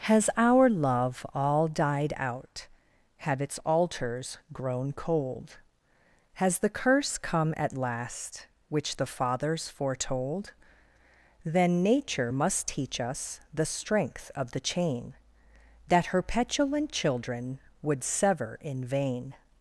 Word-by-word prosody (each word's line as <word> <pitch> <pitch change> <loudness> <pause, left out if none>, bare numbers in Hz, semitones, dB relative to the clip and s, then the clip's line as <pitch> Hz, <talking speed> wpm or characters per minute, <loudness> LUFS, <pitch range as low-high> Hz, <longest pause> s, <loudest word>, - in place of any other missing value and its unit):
Has 220 -1 +6
our 245 +3 +8
love 125 - +1
all 145 +3 +3
died 150 -2 0
out? 130 -1 -6 0.5
Have 135 -1 -2
its 140 0 -4
altars 150 -7 -1
grown 130 0 -4
cold? 140 -8 -3 0.8
Has 185 -1 +2
the 210 +1 +1
curse 265 +4 +3
come 160 -1 0
at 145 -3 -2
last 120 -2 -5 0.2
which 150 -1 -2
the 135 - -1
fathers 135 +5 -2
foretold? 135 - -4 0.9
Then 175 +1 +3
Nature 200 - +2
must 150 +9 +1
teach 135 -3 -3
us 125 +4 -5
the 160 0 +1
strength 185 +6 -2
of 130 -3 -4
the 135 - -5
chain 145 -3 -2 0.7
That 175 0 +4
her 185 - +4
petulant 285 - 0
children 125 - -2 0.2
would 145 -4 -1
sever 155 - +1
in 130 -5 -6
vain. 135 0 -3
145 Hz, 120 wpm, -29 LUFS, 130-180 Hz, 0.9 s, our